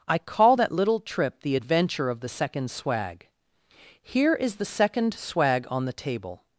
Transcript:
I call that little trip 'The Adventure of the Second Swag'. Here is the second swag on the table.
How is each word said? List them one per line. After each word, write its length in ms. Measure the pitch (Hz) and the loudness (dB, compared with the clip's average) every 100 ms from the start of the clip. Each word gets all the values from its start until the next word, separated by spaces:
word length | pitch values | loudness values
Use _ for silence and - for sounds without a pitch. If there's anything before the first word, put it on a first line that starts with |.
| - | -2
I 100 | 160 | -4
call 400 | - - 220 254 | -4 4 6 6
that 160 | 233 | 2
little 280 | 165 196 226 | 0 0 0
trip 420 | - - 135 _ | -2 -2 -2 _
'The 140 | 147 | -2
Adventure 560 | 131 120 165 180 - 131 | -2 2 2 2 -2 -4
of 120 | 120 | -4
the 60 | 123 | -8
Second 420 | - 139 143 127 | -4 -4 -4 -6
Swag'. 580 | - 147 117 95 87 - _ _ _ _ - - _ | -6 -4 -2 -4 -10 -20 _ _ _ _ -20 -20 _
Here 320 | - 254 294 | -4 2 2
is 220 | 330 254 202 | 2 -2 -4
the 100 | 208 | -8
second 480 | - 208 - 226 | 0 0 2 -2
swag 560 | - - 175 139 127 123 | -4 -6 2 2 2 -2
on 160 | 131 | -4
the 80 | 127 | -4
table. 520 | - 139 117 92 90 _ | -6 -6 -6 -8 -14 _